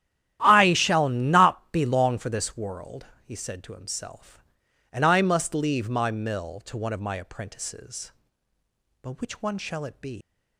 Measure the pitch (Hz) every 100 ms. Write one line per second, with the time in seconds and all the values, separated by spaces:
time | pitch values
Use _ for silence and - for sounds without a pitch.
0 | _ _ _ _ 277 208 190 170 - 165
1 | 143 123 127 180 180 - _ 170 131 127
2 | 127 120 123 107 - - 101 90 87 135
3 | - _ _ 110 - 92 - 92 101 -
4 | 95 - - - _ _ _ _ _ 123
5 | 156 180 190 170 - 156 151 139 110 123
6 | 117 110 110 101 85 85 - 113 110 104
7 | 101 92 - - 101 - - - - -
8 | - _ _ _ _ _ _ _ _ _
9 | - 151 240 - 208 196 - 160 143 -
10 | 139 110 - _ _